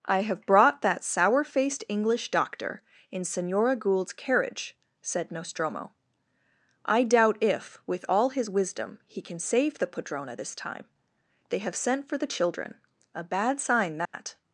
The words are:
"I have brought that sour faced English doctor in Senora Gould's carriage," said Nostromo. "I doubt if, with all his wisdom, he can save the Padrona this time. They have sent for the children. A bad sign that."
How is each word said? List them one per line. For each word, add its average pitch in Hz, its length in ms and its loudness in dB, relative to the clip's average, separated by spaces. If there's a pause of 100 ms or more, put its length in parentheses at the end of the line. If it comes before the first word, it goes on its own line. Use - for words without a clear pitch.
"I 196 180 2
have 208 240 -4
brought 220 340 8
that - 220 0
sour 208 400 2
faced 277 440 -2
English 220 440 -2
doctor - 500 -2 (300)
in 185 120 -6
Senora 190 520 0
Gould's 190 380 0
carriage," - 640 -2 (260)
said - 280 -6
Nostromo. 160 640 -6 (960)
"I 226 180 2
doubt 220 380 6
if, - 440 -2
with 180 220 -4
all 214 220 4
his 262 200 -4
wisdom, 185 600 -4
he - 140 -12
can 170 180 -12
save 285 400 0
the 185 80 0
Padrona 139 480 -8
this - 200 -10
time. - 340 -10 (600)
They 190 100 0
have 196 180 -4
sent 269 320 -2
for 285 80 -2
the 285 100 -2
children. - 480 -2 (400)
A 170 80 -8
bad 214 380 -2
sign 196 380 0
that." - 360 -8 (180)